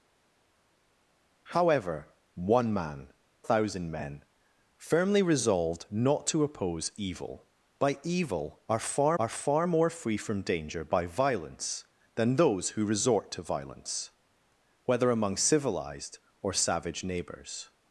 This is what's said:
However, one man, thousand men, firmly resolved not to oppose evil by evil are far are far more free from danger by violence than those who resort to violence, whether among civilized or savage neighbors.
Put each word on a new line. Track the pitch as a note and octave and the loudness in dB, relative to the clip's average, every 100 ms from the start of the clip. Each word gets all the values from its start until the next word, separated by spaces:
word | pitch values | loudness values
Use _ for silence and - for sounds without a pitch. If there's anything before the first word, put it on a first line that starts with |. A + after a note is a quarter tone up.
| _ _ _ _ _ _ _ _ _ _ _ _ _ _ - | _ _ _ _ _ _ _ _ _ _ _ _ _ _ -2
However, | E3+ F3 C#3+ F2+ D2+ - _ _ | 2 4 4 2 -6 -8 _ _
one | - F2+ A#2+ A#2+ | -6 4 4 4
man, | G2+ D#2+ C#2 C2+ _ _ _ | 0 -4 -8 -16 _ _ _
thousand | - A2+ G#2+ F#2+ E2+ | 2 2 2 -2 -6
men, | D#2 D2 D2 _ _ _ _ _ _ | -6 -8 -10 _ _ _ _ _ _
firmly | - D#3+ F#3+ G3+ | 0 0 4 2
resolved | F3+ D3 A#2 F#2 E2 E2+ - | 4 4 4 2 0 -4 -6
not | G#2 B2+ D3 - | 0 2 2 0
to | D#3+ | 0
oppose | D3 - F#2 E2 - - | 0 0 -4 -2 -6 -6
evil | G2 E2+ C2+ C2 _ _ _ _ | -6 -6 -10 -12 _ _ _ _
by | C#3 C#3 | 0 0
evil | E3+ F3+ D#3 F2 D2 - - | -2 -2 -2 -2 -4 -10 -2
are | A2 | -2
far | - - C#3+ E3+ | 0 2 2 2
are | A2+ | -2
far | - - D3 F3 | -2 0 2 2
more | E3 E3 | 2 2
free | - A#2 G#2 | 0 -4 -2
from | - G2+ | -2 -4
danger | F#2 F2 D2+ E2+ | -2 -2 -2 -8
by | D#2 F#2+ F2 | 0 0 0
violence | E2+ C#3 A2 D2 C2 - - - _ _ - | 0 0 0 -6 -10 -10 -10 -14 _ _ 0
than | A#2 C3 | 2 4
those | E3+ F#2+ - | 4 4 -2
who | - G#2 | -2 0
resort | G#2+ A#2+ G#2 - | 2 2 2 0
to | - | -12
violence, | F2 D#2 C#2 - - - - _ _ _ _ _ _ _ | -4 -6 -6 -14 -10 -10 -10 _ _ _ _ _ _ _
whether | - B2 B2 | -2 2 4
among | A#2 G2+ F#2+ | 4 0 0
civilized | - D3+ C3+ E2+ C#2+ C#2+ - - _ _ | 2 2 2 -2 -6 -12 -14 -18 _ _
or | G2+ | -4
savage | E2+ - F2 E2+ D#2+ | 0 0 0 -2 -6
neighbors. | F#2 F2+ - - C#2 - - _ _ | -4 -6 -6 -14 -14 -14 -16 _ _